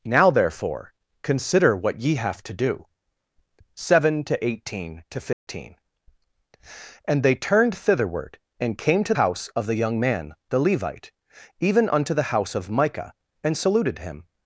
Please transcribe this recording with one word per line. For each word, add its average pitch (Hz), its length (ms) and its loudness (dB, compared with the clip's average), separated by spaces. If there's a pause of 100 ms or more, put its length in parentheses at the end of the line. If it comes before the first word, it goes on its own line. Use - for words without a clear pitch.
now 147 260 6
therefore 85 600 0 (300)
consider 143 540 2
what 98 260 -2
ye 147 140 0
have 113 260 -4
to - 140 -10
do. 120 320 -2 (880)
Seven 156 480 2
to - 220 -4
eighteen 92 680 -6
to - 100 -8
fifteen - 540 -10 (1300)
And 147 160 2
they 131 140 4
turned 214 420 2
thitherward, 87 640 -2 (200)
and 117 180 -2
came 180 260 2
to 220 120 -2
house 98 400 0
of 113 100 -2
the 110 120 -2
young 110 240 -2
man 92 340 -2 (140)
the 127 100 0
Levite, 135 540 -2 (480)
even 208 280 2
unto 147 240 0
the 139 220 -2
house 104 180 0
of 92 160 -6
Micah, 123 440 -2 (320)
and 156 120 0
saluted 190 420 0
him. 82 280 -14 (180)